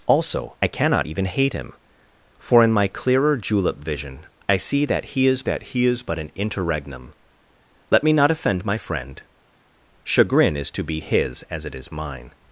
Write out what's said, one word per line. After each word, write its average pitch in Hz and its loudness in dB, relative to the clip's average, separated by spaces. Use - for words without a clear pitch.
Also, 120 0
I 98 2
cannot 131 0
even 85 -2
hate 131 0
him, 64 -8
for 117 6
in 113 6
my 104 4
clearer 135 0
julep 92 0
vision 71 -8
I 98 4
see 143 0
that 95 -2
he 131 2
is 131 2
that - -4
he 123 0
is 123 0
but 80 -4
an 78 -8
interregnum. 78 -4
Let 110 6
me 156 4
not 147 4
offend 107 0
my 104 0
friend: 67 -8
chagrin 107 2
is 73 -4
to 92 -4
be 78 -4
his 73 -2
as 80 -6
it 73 -8
is 65 -12
mine. 71 -8